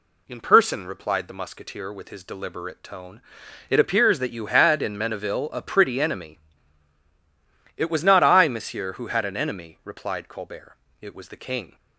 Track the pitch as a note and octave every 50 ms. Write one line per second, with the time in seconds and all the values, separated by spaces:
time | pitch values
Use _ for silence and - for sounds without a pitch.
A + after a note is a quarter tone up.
0 | _ _ _ _ _ - B2 A#2 - - G3+ A3+ G#3+ - C#3+ G#2+ F#2 F2+ F#2+ -
1 | - G#2+ G2 F#2+ F#2 F2+ F#2+ G2 F#2 - - - G#2 - - A2 F#2+ G2 G#2 G2
2 | F#2 - A2 G2 F2+ - G#2+ F#2+ G2 F#2 E2+ F2+ F2 F2+ - _ - - G2+ F#2
3 | F#2 F2+ G2 A2+ _ - - - - - - - - _ C3+ C#3+ C#3+ - - G#3+
4 | A#3+ A3 F#3 C3 B2+ B2+ A#2+ A#2 G#2+ G2 A2+ C3 D#3 E3+ D3+ D3+ C#3 G#2+ G#2 G2+
5 | G#2+ A2+ A2+ G2+ G#2 G2+ G2+ B2 C#3+ D#3 - B2+ - - - G3 F3+ C#3 A#2+ B2
6 | D3 D#3+ C3+ F#2+ E2 D#2 - _ _ _ _ _ _ _ _ _ _ _ _ _
7 | _ _ _ _ _ _ _ _ _ _ _ _ _ - _ - D#3 D#3+ E3 D3+
8 | D3+ G3 G3 F3+ D3+ C#3+ E3+ F#3 F3+ D3 A#2+ A2 - - - G#2+ G2 F#2+ F#2 -
9 | - E2+ - A#2 G#2 G2+ F#2+ G#2+ D3 D#3 G#2+ F#2 E2+ E2 D#2+ _ _ G#2 G2 -
10 | - G2+ F#2 F2+ E2+ _ - F#2+ F2+ E2+ F2 D#2 - - - _ _ _ _ _
11 | - G#2 - F#2+ F2+ - - _ - - B2+ B2 F2+ D2+ _ _ _ _ _